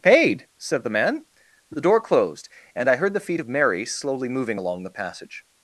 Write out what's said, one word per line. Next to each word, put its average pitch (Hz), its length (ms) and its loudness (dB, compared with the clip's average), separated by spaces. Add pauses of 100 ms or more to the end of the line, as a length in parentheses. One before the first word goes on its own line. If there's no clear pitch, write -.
"Paid," 220 460 4 (100)
said 127 260 -4
the 120 60 -4
man. 151 360 0 (440)
The - 120 -8
door 214 200 4
closed, 98 480 0 (260)
and 123 140 0
I 127 60 4
heard 190 180 -2
the 202 60 -2
feet 170 220 -4
of 143 120 -8
Mary 120 360 0
slowly 131 440 -6
moving 120 300 -4
along 90 260 -6
the 92 80 -12
passage. - 540 -12 (180)